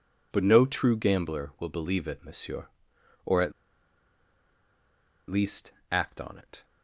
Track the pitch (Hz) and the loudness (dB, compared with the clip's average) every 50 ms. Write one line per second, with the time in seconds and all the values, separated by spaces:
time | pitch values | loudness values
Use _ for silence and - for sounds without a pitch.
0 | _ _ _ _ _ _ - 104 95 98 110 117 131 135 - - - 123 117 110 | _ _ _ _ _ _ -2 0 4 8 8 8 8 6 0 0 2 2 2 2
1 | 104 101 98 92 87 80 78 73 71 71 - _ 87 82 78 82 80 80 95 90 | 2 2 2 2 0 -2 -4 -6 -6 -8 -10 _ -10 -6 -6 -6 -4 -2 -2 -2
2 | 76 76 71 - - 73 - - - - 69 71 76 - _ _ _ _ _ _ | -2 -4 -8 -10 -12 -14 -12 -10 -8 -8 -10 -10 -10 -14 _ _ _ _ _ _
3 | _ _ _ _ _ - 92 90 90 76 - _ _ _ _ _ _ _ _ _ | _ _ _ _ _ 0 2 2 2 0 -4 _ _ _ _ _ _ _ _ _
4 | _ _ _ _ _ _ _ _ _ _ _ _ _ _ _ _ _ _ _ _ | _ _ _ _ _ _ _ _ _ _ _ _ _ _ _ _ _ _ _ _
5 | _ _ _ _ _ - 92 104 104 101 - - - - _ _ _ _ 90 90 | _ _ _ _ _ -4 -2 -2 -2 -2 -4 -8 -10 -12 _ _ _ _ -2 -2
6 | 85 - - - - - - - - _ - - _ _ _ _ | -2 -4 -8 -14 -14 -14 -14 -18 -20 _ -20 -20 _ _ _ _